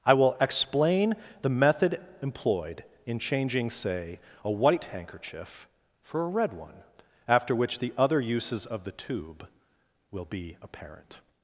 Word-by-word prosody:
I 130 Hz, -, +10 dB
will 135 Hz, -1 st, +5 dB
explain 150 Hz, -, +3 dB, 0.3 s
the 135 Hz, -, +1 dB
method 150 Hz, +7 st, +4 dB, 0.2 s
employed 135 Hz, -2 st, -3 dB, 0.2 s
in 115 Hz, 0 st, -4 dB
changing 130 Hz, -1 st, -1 dB
say 90 Hz, -7 st, -5 dB, 0.2 s
a 105 Hz, -, -2 dB
white 135 Hz, +11 st, +3 dB
handkerchief 90 Hz, -2 st, -13 dB, 0.3 s
for 160 Hz, +2 st, -3 dB
a -, -, -3 dB
red 215 Hz, +3 st, 0 dB
one 75 Hz, -1 st, -16 dB, 0.4 s
after 120 Hz, +2 st, +4 dB
which 120 Hz, 0 st, 0 dB
the 125 Hz, -1 st, -4 dB
other 135 Hz, +3 st, +4 dB
uses 115 Hz, -3 st, -3 dB
of 110 Hz, -4 st, -8 dB
the -, -, -8 dB
tube 80 Hz, +1 st, -9 dB, 0.6 s
will 90 Hz, -3 st, -9 dB
be 85 Hz, -2 st, -10 dB
apparent. -, -, -17 dB
125 Hz, 140 wpm, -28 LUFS, 110-140 Hz, 0.6 s, I